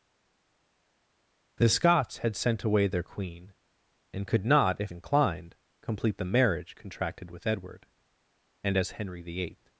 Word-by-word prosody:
The 115 Hz, -, +7 dB
Scots 140 Hz, +5 st, +4 dB
had 115 Hz, -3 st, -2 dB
sent 115 Hz, -3 st, 0 dB
away 105 Hz, -2 st, +3 dB
their 90 Hz, -2 st, -2 dB
queen; 90 Hz, 0 st, -10 dB, 0.6 s
and 100 Hz, +3 st, -6 dB
could 115 Hz, -4 st, +1 dB
not, 125 Hz, -9 st, +5 dB
if 100 Hz, -4 st, -4 dB
inclined, 90 Hz, -, 0 dB, 0.2 s
complete 110 Hz, -2 st, -2 dB
the 90 Hz, -, -4 dB
marriage 105 Hz, -2 st, +2 dB
contracted 90 Hz, -, -7 dB
with 85 Hz, +2 st, -10 dB
Edward; 100 Hz, -4 st, -4 dB, 0.8 s
and 100 Hz, -1 st, 0 dB
as 95 Hz, -1 st, +1 dB
Henry 90 Hz, -4 st, -8 dB
the 85 Hz, +1 st, -8 dB
Eighth. 90 Hz, -3 st, -7 dB
100 Hz, 140 wpm, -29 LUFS, 90-115 Hz, 0.8 s, The